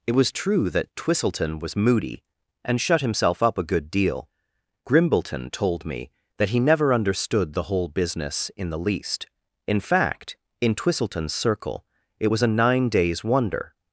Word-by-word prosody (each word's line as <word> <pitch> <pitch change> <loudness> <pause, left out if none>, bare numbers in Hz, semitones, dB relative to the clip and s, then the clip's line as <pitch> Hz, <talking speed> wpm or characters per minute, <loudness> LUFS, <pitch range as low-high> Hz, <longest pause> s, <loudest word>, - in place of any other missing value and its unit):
It 120 - +1
was 130 0 +4
true 195 -2 0
that - - -2
Twistleton 80 0 -1
was 80 -1 -6
moody 110 +1 +1 0.4
and 120 0 0
shut 165 +3 +3
himself 110 -7 +1
up 115 -3 +3
a 90 -3 -3
good 75 -1 -2
deal. 100 -1 0 0.6
Grimbleton 135 - +2
told 90 -5 -2
me 60 +1 -7 0.3
that 105 -2 +1
he 120 +3 +1
never 150 +1 +4
understood 95 -5 0
the 90 - -2
whole 90 -1 -2
business 85 -3 -3
in 90 -4 -5
the 80 - -5
least. 95 +1 -3 0.4
In 105 0 +2
fact, - - 0 0.2
in 115 -2 +2
Twistleton's 105 - -2
circle - - -2 0.3
it 110 - +1
was 110 +2 +1
a - - +6
nine 120 +3 +3
days' 85 -5 +1
wonder. 120 -3 0
105 Hz, 165 wpm, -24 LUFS, 85-120 Hz, 0.6 s, a